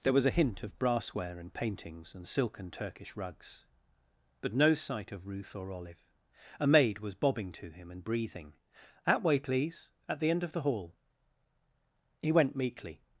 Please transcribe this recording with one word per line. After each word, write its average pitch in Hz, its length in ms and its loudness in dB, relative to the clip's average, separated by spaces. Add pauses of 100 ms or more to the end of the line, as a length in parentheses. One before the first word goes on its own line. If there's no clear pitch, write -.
There 135 100 4
was 127 120 6
a 131 60 4
hint 135 320 2
of - 160 -10
brassware 107 600 0
and 85 140 -10
paintings 85 600 -6
and 90 120 -10
silken 104 440 -2
Turkish - 440 -10
rugs. - 500 -10 (760)
But 107 120 -4
no 147 200 6
sight 117 380 -4
of 95 160 -8
Ruth 98 280 -8
or 95 160 -6
Olive. 87 400 -12 (480)
A 151 60 0
maid 135 340 6
was 104 140 -6
bobbing 107 400 0
to - 160 -12
him 87 220 -14
and 90 120 -10
breathing, 107 500 -4 (520)
"That 202 160 4
way, 160 180 4
please, 139 520 -2 (180)
at 135 100 -4
the 156 120 2
end 170 120 2
of 165 100 -6
the 156 100 -2
hall." 107 320 -2 (1300)
He 151 80 0
went 156 240 6
meekly. 120 460 -4 (180)